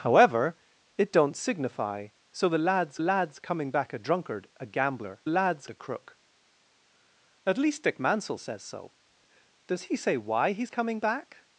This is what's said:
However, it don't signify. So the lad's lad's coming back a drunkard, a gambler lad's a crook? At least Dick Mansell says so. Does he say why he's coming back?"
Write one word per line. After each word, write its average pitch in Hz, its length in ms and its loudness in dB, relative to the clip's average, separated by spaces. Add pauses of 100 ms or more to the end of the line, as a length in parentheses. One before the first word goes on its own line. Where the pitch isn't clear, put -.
However, 143 540 6 (420)
it 233 160 2
don't 147 240 6
signify. 117 680 -4 (240)
So - 180 0
the 165 80 2
lad's 175 420 0
lad's 175 400 0
coming 156 320 -4
back 131 240 -2
a 127 60 -8
drunkard, 127 480 -4 (120)
a 135 60 -10
gambler 117 600 -4
lad's 175 420 -2
a 113 60 -14
crook? - 420 -12 (1300)
At 190 140 2
least 294 240 0
Dick - 160 0
Mansell 143 400 -2
says 107 240 -10
so. 95 300 -14 (720)
Does 180 180 -6
he 302 120 -4
say 185 200 0
why 117 360 0
he's 226 180 -6
coming 226 300 -4
back?" 226 380 -4 (220)